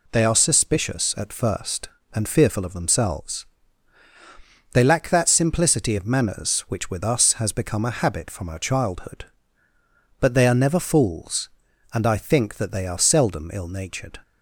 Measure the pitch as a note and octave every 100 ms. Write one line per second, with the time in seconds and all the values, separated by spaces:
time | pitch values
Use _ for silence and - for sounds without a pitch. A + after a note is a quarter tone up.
0 | _ A#2+ A2+ A2 - D3 - D#3 - F#2+
1 | - - G#2 - A#2 - - - - _
2 | _ A2 G#2+ - B2+ - F2+ F#2 E2+ -
3 | G#2 D2 - - - _ _ _ _ _
4 | _ - - - - _ _ B2+ B2+ E3
5 | - F3 E3 - E3 D#3+ E3+ - - G#2
6 | G2 C3 A2 E2+ D2+ - - F#2+ - F#2
7 | G#2+ A#2+ - - A2 - - G#2+ A#2 -
8 | D#3 F2 D#2+ - F2+ D#2+ - C3 A#2 F2+
9 | - - - _ _ _ _ _ _ _
10 | _ _ C3+ B2 B2 B2 C#3 F3 - D#3+
11 | G#2+ D#2+ - - - _ _ _ _ A#2
12 | A2+ G#2+ - D#3 G#2+ - G#2+ G2 F#2 F2
13 | - D#3+ A#2 D#2 D#2+ G2+ E2+ F#2+ F#2+ -
14 | E2+ - _ _